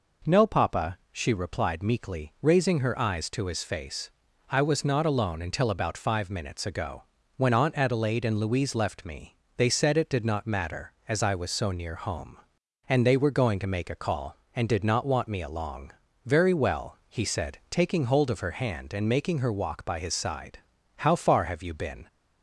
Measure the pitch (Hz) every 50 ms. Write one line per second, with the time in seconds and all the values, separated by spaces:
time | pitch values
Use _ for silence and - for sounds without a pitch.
0 | _ _ _ _ - 151 170 202 220 214 - 151 117 95 - 92 80 80 92 _
1 | _ _ _ - - 135 113 90 90 - - - 113 87 82 82 98 107 120 113
2 | - - 90 80 76 - _ _ - 147 170 185 165 196 180 147 123 127 113 -
3 | 123 107 92 82 - - - - 101 90 82 - - - - 80 69 67 - -
4 | - - _ _ _ _ _ _ _ _ 131 135 143 156 147 - - 143 139 143
5 | 160 160 139 127 107 90 80 80 85 90 - - 135 113 98 85 90 82 - -
6 | - 120 113 107 104 87 101 90 76 69 - - - 104 - - 82 71 67 65
7 | - _ _ _ _ _ _ - 131 127 117 117 139 160 - 147 139 123 123 113
8 | 110 107 113 120 120 113 110 104 107 107 120 135 139 127 - 117 110 - - -
9 | - 87 76 - - - _ _ _ _ _ - 123 120 - - - 147 147 160
10 | 160 _ - 127 107 113 107 104 - 110 104 98 87 80 - 71 69 - _ _
11 | _ - 113 98 117 101 98 87 87 - - - 120 101 90 90 85 82 82 -
12 | - 110 87 69 65 62 - - - _ _ _ _ _ _ _ _ - 135 127
13 | 117 123 131 131 131 147 123 - 127 120 104 92 95 98 95 90 85 - - _
14 | - - 90 73 67 73 - _ _ _ _ 123 117 107 123 98 95 107 110 120
15 | - 139 131 123 110 - 107 92 80 71 78 82 80 73 67 67 69 69 - _
16 | _ _ _ _ _ 113 143 156 180 185 185 160 123 101 80 71 - - - _
17 | _ _ - - 104 - - - 82 71 - - _ _ - 175 180 - - 170
18 | 135 117 135 147 147 120 107 - 104 87 - - 131 113 85 71 67 69 - 101
19 | 107 110 120 143 - - 175 143 123 123 104 98 92 80 76 - - - 90 82
20 | 90 87 - - - 95 80 69 69 - - - _ _ _ _ _ _ _ -
21 | - 147 170 - - - 143 110 87 78 90 78 90 87 80 76 87 76 65 -
22 | - _ _ _ _ _ _ _